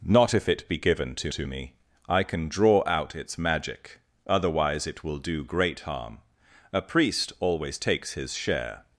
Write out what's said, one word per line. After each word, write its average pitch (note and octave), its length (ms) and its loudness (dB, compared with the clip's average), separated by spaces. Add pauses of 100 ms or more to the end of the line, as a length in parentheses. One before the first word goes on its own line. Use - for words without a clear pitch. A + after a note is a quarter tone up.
"Not A2+ 300 6
if G#2 160 2
it - 180 0
be D#2 120 -2
given D#2 360 2
to - 160 -6
to D2 160 -6
me. C2 280 -10 (340)
I F#2+ 160 2
can E2 240 -4
draw G2+ 400 6
out D#2+ 300 -2
its - 200 -10
magic. D#2+ 600 -4 (260)
Otherwise D#2+ 640 0
it - 160 -10
will D2+ 140 -6
do D#2 260 -4
great E2+ 380 -2
harm." A#1+ 380 -8 (520)
"A F#2+ 100 0
priest - 600 0
always D#2 360 -2
takes - 360 -2
his C#2 200 -8
share." A#1+ 520 -4 (140)